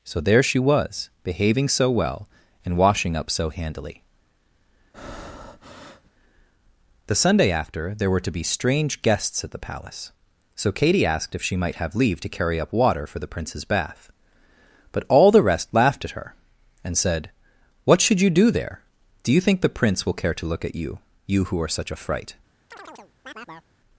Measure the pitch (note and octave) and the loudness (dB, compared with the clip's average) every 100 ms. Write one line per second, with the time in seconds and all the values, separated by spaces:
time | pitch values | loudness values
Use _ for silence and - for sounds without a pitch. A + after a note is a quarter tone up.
0 | - - G2+ A2+ C3 B2+ C3 C#3+ D#2+ - | -6 -4 4 4 4 2 2 2 0 -8
1 | - _ - E2+ G#2 A#2 C#3 - B2+ A#2 | -14 _ -8 0 2 2 0 0 2 2
2 | D2+ C2 G2+ _ _ _ F2+ F2 F#2+ G#2 | 0 -4 -14 _ _ _ -4 4 4 4
3 | F2 D#2+ - - D#2+ - D#2+ D2+ C#2+ - | -2 -4 -4 -4 -4 -4 -8 -8 -12 -16
4 | _ _ _ _ _ _ _ _ _ - | _ _ _ _ _ _ _ _ _ -20
5 | - - - - - - - - - - | -16 -16 -16 -18 -20 -20 -20 -20 -20 -20
6 | _ _ _ _ _ _ _ _ _ _ | _ _ _ _ _ _ _ _ _ _
7 | - - F3 G#3 B2 E2 D#2 E2 E2 G#2+ | -4 2 4 4 4 2 -4 -6 -6 -2
8 | G2 F#2 F#2 E2 - - B2 C#3+ D3 - | 2 2 0 -4 -6 -2 0 0 -2 0
9 | A2+ G#2 - - - - - C#2+ - - | 0 2 -2 -8 -10 -12 -12 -12 -14 -16
10 | - _ _ _ _ - G#2+ - D3+ F#3+ | -18 _ _ _ _ -4 -4 2 2 4
11 | F2 D#2 - F2+ - F#2 F2 - E2 G2+ | 2 0 -4 -8 -4 -2 -2 -2 -4 0
12 | B2+ E2+ - - F2 E2 D#2 G#2 B2 D#2+ | 0 0 -6 -4 -2 -2 -2 2 2 0
13 | D2 - D#2 - D#2+ D2+ - G2 D2+ - | -6 -10 -8 -8 -10 -10 -4 -2 -2 -12
14 | - _ _ _ _ _ _ _ _ - | -20 _ _ _ _ _ _ _ _ -6
15 | - C3+ F#3+ G#3+ A2 E2 - A2+ C3 - | 4 6 8 8 4 0 2 2 2 0
16 | - - - _ _ _ _ _ F#2 E2+ | -10 -10 -14 _ _ _ _ _ -6 -2
17 | F#2+ E2 D#2 _ _ _ _ _ - F3 | 0 -2 -4 _ _ _ _ _ 2 4
18 | - G3 G3 D#3+ A3+ G2 A1+ - _ _ | 4 2 4 4 2 0 -6 -12 _ _
19 | _ _ - D3+ G3+ F#3+ D3 - A#2 F#2 | _ _ 0 2 2 2 0 2 0 0
20 | - - E2+ D#2+ E2 E2 - - C#2+ - | -4 -2 -4 -4 -6 -6 -6 -6 -8 -10
21 | _ _ - G2 F#2 F2 D#2+ - D#2+ D#2 | _ _ -2 0 0 -2 -4 -6 -8 -10
22 | - C#2 - - _ _ _ A#4 F4 B3+ | -6 -6 -6 -20 _ _ _ -20 -20 -20
23 | G3 _ C4 C#4+ A3 D#3+ _ _ _ | -20 _ -20 -18 -18 -20 _ _ _